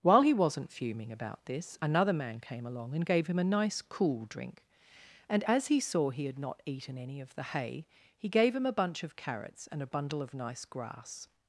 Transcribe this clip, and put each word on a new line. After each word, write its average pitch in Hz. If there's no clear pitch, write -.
While 208
he 302
wasn't 160
fuming 113
about 110
this, 139
another 170
man 120
came 120
along 123
and 165
gave 170
him 180
a 180
nice, 208
cool 127
drink, -
and 208
as 247
he 294
saw 151
he 143
had 135
not 139
eaten 131
any 131
of 127
the -
hay 131
he 214
gave 226
him 262
a 254
bunch 180
of 160
carrots -
and 147
a 135
bundle 143
of 131
nice 127
grass. -